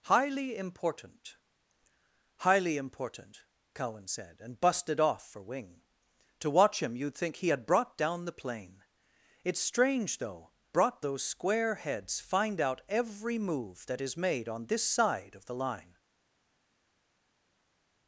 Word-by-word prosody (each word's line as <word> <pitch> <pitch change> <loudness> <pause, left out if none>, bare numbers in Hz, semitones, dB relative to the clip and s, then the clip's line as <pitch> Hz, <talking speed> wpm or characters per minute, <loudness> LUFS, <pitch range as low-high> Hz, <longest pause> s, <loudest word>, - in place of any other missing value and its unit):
'Highly 270 -2 +3
important! 175 -3 -6 1.0
Highly 185 -4 +4
important!' 135 -2 -9 0.3
Cowan 110 -6 -7
said, 95 -4 -5
and 120 +2 -14
busted 175 -3 +3
off 155 -1 +3
for 105 - -15
Wing. 100 -7 -11 0.6
To 155 - -1
watch 205 +7 +6
him 115 - -2
you'd 140 +2 -4
think 170 +2 -3
he 180 - 0
had 135 -7 0
brought 195 +9 +3
down 175 +3 -1
the 170 - -5
plane. 105 - -10 0.6
It's 180 -1 +1
strange, 250 -5 +3
though, 85 -5 -9 0.2
brought 185 -2 +3
those 140 -2 -1
square 220 +3 +1
heads - - -3
find 200 +2 0
out 130 -1 0
every 230 +1 -1
move 140 - -4
that 125 +1 -4
is 135 +3 -3
made 140 -10 -1
on 115 +1 -7
this 225 +1 +2
side 105 - +3
of 100 0 -20
the 125 - -7
line." 120 -10 -5
155 Hz, 140 wpm, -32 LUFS, -, 1.0 s, watch